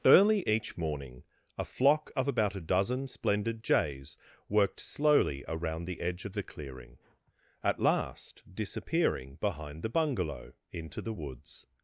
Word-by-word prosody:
Early 205 Hz, 0 st, +7 dB
each 110 Hz, -4 st, 0 dB
morning 70 Hz, -6 st, -4 dB, 0.4 s
a -, -, 0 dB
flock 145 Hz, +4 st, +3 dB
of 130 Hz, +1 st, +1 dB
about 105 Hz, -7 st, +2 dB
a 95 Hz, -, -4 dB
dozen 100 Hz, +11 st, +1 dB
splendid 110 Hz, -1 st, -1 dB
Jays 70 Hz, -10 st, +1 dB, 0.3 s
worked 100 Hz, -1 st, +3 dB
slowly 145 Hz, -, +3 dB
around 80 Hz, +1 st, -3 dB
the 90 Hz, -1 st, -5 dB
edge 90 Hz, +1 st, -2 dB
of 100 Hz, -, -5 dB
the 105 Hz, -, -1 dB
clearing, 65 Hz, -9 st, -10 dB, 0.6 s
at -, -, +1 dB
last -, -, 0 dB
disappearing 95 Hz, -, 0 dB
behind 80 Hz, -5 st, -3 dB
the 110 Hz, -, 0 dB
bungalow 90 Hz, -, -1 dB, 0.2 s
into 80 Hz, -2 st, -6 dB
the 115 Hz, -, -3 dB
woods. 70 Hz, -, -7 dB
90 Hz, 140 wpm, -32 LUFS, 75-115 Hz, 0.6 s, Early